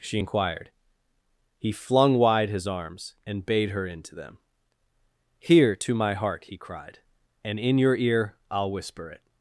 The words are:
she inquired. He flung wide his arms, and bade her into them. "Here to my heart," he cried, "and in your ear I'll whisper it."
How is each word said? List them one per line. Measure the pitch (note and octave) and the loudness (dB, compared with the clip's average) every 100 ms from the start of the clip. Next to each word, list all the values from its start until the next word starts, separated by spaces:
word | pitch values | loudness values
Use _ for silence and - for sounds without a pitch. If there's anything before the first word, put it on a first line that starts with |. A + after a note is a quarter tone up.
she | - | -4
inquired. | G#2+ F#2+ G#2 F#2 E2 - _ _ _ _ _ _ _ _ _ | -4 -2 -2 -2 -4 -14 _ _ _ _ _ _ _ _ _
He | A2 | -6
flung | G#2 - C3 C#3 B2+ | -6 0 4 6 6
wide | A#2 A2 G#2 | 4 4 0
his | G2+ G2 | -2 -4
arms, | F#2 E2 F2+ - _ | -6 -8 -12 -18 _
and | - G#2 F#2 | -10 -8 -2
bade | A2 G#2 | -2 0
her | G2+ F#2 | -4 -8
into | E2 - | -10 -16
them. | E2 C#2+ - _ _ _ _ _ _ _ _ _ _ | -16 -16 -20 _ _ _ _ _ _ _ _ _ _
"Here | - E3+ B2 | 6 8 8
to | F#2+ - | 2 -4
my | A2+ G#2+ | 0 0
heart," | G2 G#2 E2 | 0 -4 -4
he | - F#2+ | -12 -16
cried, | - E2 C#2+ - _ _ _ _ | -14 -14 -16 -20 _ _ _ _
"and | G#2+ G#2+ | -8 -4
in | B2 C3+ | 0 4
your | C3 B2 | 4 2
ear | A#2+ A#2 G#2 _ _ | 2 0 -2 _ _
I'll | G2+ G2 | -4 -2
whisper | G2 - - E2 | -4 -10 -14 -16
it." | D2+ _ _ | -16 _ _